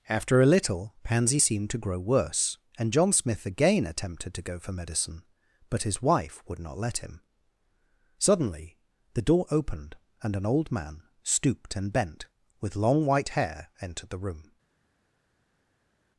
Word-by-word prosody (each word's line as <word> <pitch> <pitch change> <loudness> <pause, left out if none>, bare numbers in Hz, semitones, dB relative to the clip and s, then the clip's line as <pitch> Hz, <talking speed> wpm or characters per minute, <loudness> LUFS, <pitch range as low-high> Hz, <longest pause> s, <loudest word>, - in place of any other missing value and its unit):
After 110 +4 +4
a - - +8
little 110 - +3
Pansy 120 +5 +2
seemed 105 -7 +4
to 125 - -3
grow 95 -5 -5
worse, 125 +8 +1 0.2
and 115 -1 -2
John 175 +6 +4
Smith 115 - +2
again 170 - +3
attempted 90 -1 -8
to 90 - -8
go 90 0 -9
for 100 - -11
medicine, 85 -2 -3 0.5
but - - -1
his - - -3
wife - - +1
would 85 - -10
not 85 - -12
let 120 -1 -3
him. - - -16 1.0
Suddenly 95 - +1 0.4
the 120 - -2
door 175 +4 +3
opened, 90 - -3 0.3
and 105 -3 -3
an 100 +1 -4
old 150 +7 +1
man, 75 0 -7 0.2
stooped - - 0
and 100 0 -5
bent, 85 -7 -3 0.3
with 105 -2 -7
long 135 +9 +3
white 140 0 +2
hair, - - -4
entered 90 -1 -11
the 95 - -8
room. 80 -6 -10
105 Hz, 155 wpm, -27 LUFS, 90-135 Hz, 1.0 s, a